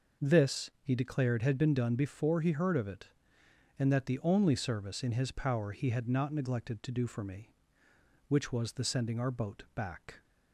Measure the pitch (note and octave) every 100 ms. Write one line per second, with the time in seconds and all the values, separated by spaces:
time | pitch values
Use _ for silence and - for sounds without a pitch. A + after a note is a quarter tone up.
0 | _ _ C#3+ E3+ C3+ - - _ - B2
1 | B2+ - B2 A#2+ B2+ C3+ D#3 C3+ A#2+ A#2+
2 | C#3+ - D3+ E3+ E3+ D3 F#3 D#3+ G2+ F#2+
3 | - _ _ _ - _ _ - C3+ C3+
4 | - B2+ E3 G3 F#3+ A#2+ - G#2+ G2 -
5 | B2+ A#2 C3 - C#3 A#2+ G2+ G2+ C3 A#2+
6 | A#2 C3 C#3+ D3+ C3 B2 - A2+ - A#2+
7 | A#2+ - G2+ F#2+ A2+ _ _ _ _ _
8 | _ _ _ C#3+ - A#2+ A#2 - A#2+ C3
9 | A2+ A#2 B2+ A#2+ G#2 - - - G2 -
10 | - - _ _ _